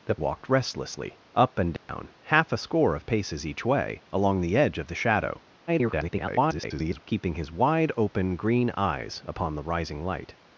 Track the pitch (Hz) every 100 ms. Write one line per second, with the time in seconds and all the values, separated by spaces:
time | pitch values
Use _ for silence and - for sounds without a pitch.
0 | - 104 71 76 - 131 123 73 65 -
1 | 55 - - - 127 - 87 78 - -
2 | - - - 156 160 117 - 165 123 73
3 | - 110 98 78 82 73 113 135 57 53
4 | - 95 101 95 85 110 127 82 76 85
5 | 120 104 - - - - - 165 120 78
6 | 80 98 - - 151 160 55 69 78 82
7 | - 107 92 80 73 82 131 160 160 -
8 | 104 - 92 90 107 120 120 - 98 69
9 | - - - 82 85 76 73 85 80 73
10 | 87 85 - - -